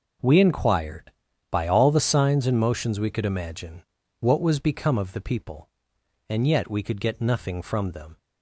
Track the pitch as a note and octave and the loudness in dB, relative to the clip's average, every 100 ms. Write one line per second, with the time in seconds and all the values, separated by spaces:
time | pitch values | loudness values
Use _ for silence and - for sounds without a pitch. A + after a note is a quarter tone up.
0 | _ _ B2+ D#3+ G3 - A#2+ F2+ D#2 D#2+ | _ _ 4 6 6 2 0 0 -2 -12
1 | - _ _ _ _ F2+ E2 F#2+ C#3 D3+ | -18 _ _ _ _ -4 2 4 6 4
2 | - D3 C#3 C#3+ B2+ B2 A2+ B2 A#2+ G#2 | 2 2 2 2 2 2 2 0 -2 -2
3 | G#2+ A2+ G2+ F#2+ E2+ E2 E2+ E2+ _ _ | -4 -2 -2 -4 -6 -10 -14 -16 _ _
4 | _ _ A#2 D3 E3 D3 D#3 D3 D#3+ A2+ | _ _ 0 2 2 0 -2 -2 -2 0
5 | F#2+ G#2+ - A#2 - D2+ - _ _ _ | -4 -8 -6 -6 -6 -16 -18 _ _ _
6 | _ _ _ A2 C3 D#3 - G#2 G2+ G#2 | _ _ _ 0 2 0 0 -4 -4 -4
7 | A2+ A2+ A#2 A#2+ - F2+ - A2 F#2+ E2+ | -4 -2 -2 -2 -4 -8 -4 -4 -4 -6
8 | D#2 D#2+ _ _ | -16 -20 _ _